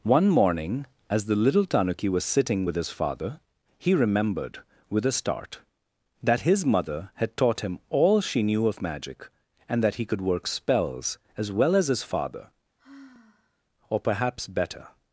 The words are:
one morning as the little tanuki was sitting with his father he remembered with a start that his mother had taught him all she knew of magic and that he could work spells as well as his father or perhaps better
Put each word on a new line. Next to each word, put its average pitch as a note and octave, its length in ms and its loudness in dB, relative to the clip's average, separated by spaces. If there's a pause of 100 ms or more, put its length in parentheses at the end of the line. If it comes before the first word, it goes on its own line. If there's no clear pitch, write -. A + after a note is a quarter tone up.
one D3+ 260 4
morning G2+ 580 2 (240)
as G#2+ 140 0
the G#2+ 100 0
little C#3 320 2
tanuki F#2+ 420 0
was F2+ 160 0
sitting G#2+ 400 0
with E2+ 140 -2
his E2 120 -4
father D#2 520 -6 (360)
he F#3 160 0
remembered G#2 680 0 (300)
with G#2+ 160 0
a C3 60 2
start - 480 -6 (640)
that A#2+ 180 2
his F#3 240 2
mother F2+ 500 0
had A2+ 200 -4
taught A#2+ 260 2
him F2+ 180 -6 (100)
all F#3 320 4
she - 200 -2
knew G#2+ 260 2
of G#2+ 140 -2
magic C#2+ 480 -8 (380)
and A#2+ 160 0
that G#2 120 2
he A#2 100 -4
could G#2 160 -2
work F#2 260 0
spells D2+ 720 -2 (200)
as G#2 140 -6
well C3 240 2
as F#3 140 2
his B2+ 120 0
father C#2 460 -6 (1400)
or G#2+ 120 0
perhaps A2+ 480 -4
better F#2 400 -4 (240)